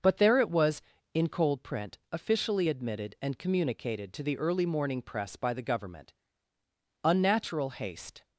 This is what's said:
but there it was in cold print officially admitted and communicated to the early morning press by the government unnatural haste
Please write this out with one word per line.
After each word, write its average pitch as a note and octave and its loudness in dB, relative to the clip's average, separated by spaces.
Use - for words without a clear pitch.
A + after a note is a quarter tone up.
but F#3+ 4
there A3+ 6
it G#3+ 2
was D#3 2
in E3 2
cold D3 0
print G#2 -6
officially G3+ 0
admitted A2+ -4
and C#3 -4
communicated B2 -2
to C#3+ -8
the C#3+ 0
early F3 0
morning C#3+ 0
press - -6
by B2 -2
the A#2+ -6
government G2+ -4
unnatural F3+ 2
haste - -10